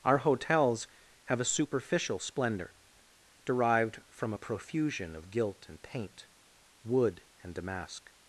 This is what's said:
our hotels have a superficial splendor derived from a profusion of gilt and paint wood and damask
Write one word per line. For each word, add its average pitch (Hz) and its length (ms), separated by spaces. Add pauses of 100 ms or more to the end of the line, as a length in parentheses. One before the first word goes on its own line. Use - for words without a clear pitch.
our 135 160
hotels 131 680 (380)
have 123 140
a 123 60
superficial 139 720
splendor 110 560 (720)
derived 117 640
from - 260
a 104 60
profusion 113 760
of 82 160
gilt 107 380
and 78 140
paint - 460 (580)
wood 117 360 (220)
and 87 100
damask 90 560 (200)